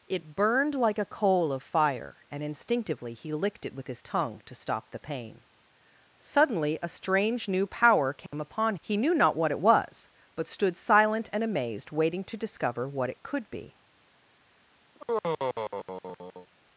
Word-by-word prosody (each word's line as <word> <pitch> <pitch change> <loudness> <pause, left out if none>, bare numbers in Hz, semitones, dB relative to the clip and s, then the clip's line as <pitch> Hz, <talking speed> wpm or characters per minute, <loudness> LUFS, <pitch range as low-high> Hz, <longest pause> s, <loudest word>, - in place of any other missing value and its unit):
It 160 -5 -5
burned 260 +8 +3
like 225 -5 +2
a 205 - 0
coal 185 -7 +2
of 135 -1 -4
fire, 150 -5 -1
and 145 0 -8
instinctively 150 - -3
he 155 +7 -9
licked 200 +7 -3
it - - -7
with 135 0 -11
his 125 - -6
tongue - - -3
to - - -13
stop - - -4
the - - -9
pain. 125 -7 -10 0.8
Suddenly 175 - +2
a 170 - -4
strange 205 +7 +1
new 190 0 +1
power 200 - +5
came 145 +1 -10
upon. 220 +8 -1
He 210 - -2
knew 285 +12 +3
not 315 - +5
what - - +1
it - - -3
was, - - +3 0.3
but - - -4
stood 190 -4 0
silent 215 +2 +5
and 210 +1 -1
amazed 125 - -3
waiting 165 +5 0
to 225 - -8
discover 130 - -3
what 130 -2 -3
it - - -12
could 285 -6 -6
be. - - -12
190 Hz, 160 wpm, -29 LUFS, 150-220 Hz, 0.8 s, power